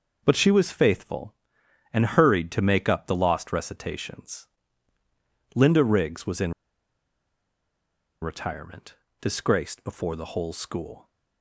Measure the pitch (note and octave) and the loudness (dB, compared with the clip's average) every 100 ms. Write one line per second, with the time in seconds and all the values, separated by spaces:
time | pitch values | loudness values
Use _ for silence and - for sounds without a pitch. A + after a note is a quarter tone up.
0 | _ _ - C#3+ G3 G3+ F3 - B2+ F#2 | _ _ 0 4 4 4 2 2 2 2
1 | - D2 - _ _ _ _ _ _ A2+ | -4 -12 -12 _ _ _ _ _ _ -2
2 | A2+ - D#3 F#2+ E2+ - G2 G2 - F2+ | 2 4 4 4 0 0 2 2 2 -2
3 | - F2+ F2+ E2 - G#2 - - - D#2+ | -2 0 0 0 -2 -6 -6 -12 -10 -10
4 | - - - - - _ _ _ _ _ | -12 -16 -16 -18 -18 _ _ _ _ _
5 | _ _ _ _ _ A#2 C#3 D#3+ B2 G#2 | _ _ _ _ _ 2 4 6 4 2
6 | D#2+ E2+ - F2+ F2 E2 _ _ _ _ | 0 -6 -8 -4 -4 -6 _ _ _ _
7 | _ _ _ _ _ _ _ _ _ _ | _ _ _ _ _ _ _ _ _ _
8 | _ _ D#2+ - - D2+ D#2 - - _ | _ _ -10 -6 -10 -10 -14 -18 -20 _
9 | _ _ G2 - - G2 D2 - - - | _ _ -6 -4 0 0 0 -12 -14 -8
10 | F2 D#2+ D#2 F2+ E2 - - F2 D#2 A#1 | -6 -6 -8 -6 -6 -8 -10 -10 -10 -16
11 | _ _ _ _ | _ _ _ _